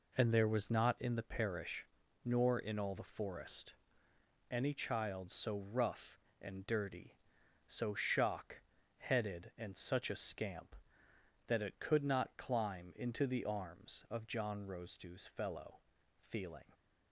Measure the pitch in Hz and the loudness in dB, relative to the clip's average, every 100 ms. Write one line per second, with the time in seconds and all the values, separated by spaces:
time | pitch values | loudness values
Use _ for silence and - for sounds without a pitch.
0 | _ - 117 113 110 110 - 113 120 - | _ 4 6 6 6 4 4 4 4 2
1 | 123 117 - - 107 87 80 - - _ | 0 0 0 0 0 0 -4 -6 -8 _
2 | _ _ 120 120 123 123 104 107 101 98 | _ _ 0 4 4 4 0 0 0 -2
3 | - - 101 85 - - - - _ _ | -6 -4 -4 -4 -8 -10 -10 -18 _ _
4 | _ _ _ _ _ 120 139 147 - 117 | _ _ _ _ _ 0 0 0 0 2
5 | 110 95 92 - - 104 98 117 113 - | 2 -2 -4 -4 -2 -2 0 2 2 0
6 | - - _ _ 107 95 98 113 98 87 | -14 -18 _ _ -8 -8 0 0 0 -6
7 | 104 - _ _ _ _ _ - 110 101 | -14 -20 _ _ _ _ _ -2 0 0
8 | - - 117 85 - - _ _ _ _ | 2 4 4 2 -8 -18 _ _ _ _
9 | - 127 107 87 92 - 107 92 - 131 | 2 2 2 -4 -8 -8 -6 -4 0 0
10 | - 101 - - 104 85 - - - - | 0 -2 -2 -2 -4 -4 -12 -18 -20 -20
11 | - - - _ - 113 104 - - 151 | -20 -20 -20 _ -2 0 0 -6 2 2
12 | 143 135 - - - 120 107 92 90 92 | 4 2 0 -6 -2 0 0 -4 -10 -4
13 | 123 117 135 127 98 104 87 87 - - | -4 0 0 2 0 -2 -4 -10 -10 -10
14 | - 110 110 117 107 104 98 90 87 - | -4 -6 -2 -2 -2 -4 -4 -6 -6 -10
15 | 87 87 - - 104 80 - - _ _ | -12 -12 -12 -4 -2 -4 -8 -16 _ _
16 | _ _ - 113 90 76 - _ _ _ | _ _ -6 -4 -4 -8 -16 _ _ _
17 | _ | _